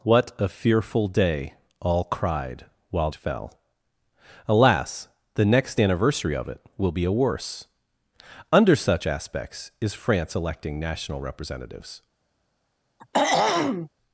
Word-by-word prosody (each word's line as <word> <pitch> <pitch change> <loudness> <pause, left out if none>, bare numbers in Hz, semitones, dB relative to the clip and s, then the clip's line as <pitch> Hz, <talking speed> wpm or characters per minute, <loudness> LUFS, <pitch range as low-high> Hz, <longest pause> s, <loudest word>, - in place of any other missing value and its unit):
What 115 +3 +5
a 100 -2 0
fearful 110 0 +1
day! 85 -8 0 0.3
all 90 0 0
cried 70 -6 -4 0.2
while 80 -3 -1
fell. - - -8 0.9
Alas, 110 +1 +4 0.3
the 105 - +4
next 125 +3 +3
anniversary 95 - +2
of - - -6
it - - -10 0.2
will 95 -3 0
be 90 +2 -2
a 90 - +1
worse. 130 +5 -2 0.8
Under - - +8
such - - 0
aspects - - -6
is 105 -3 -2
France 105 -6 -1
electing 80 -2 -5
National 80 -3 -6
Representatives. 65 -1 -11
90 Hz, 110 wpm, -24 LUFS, 80-110 Hz, 0.9 s, Under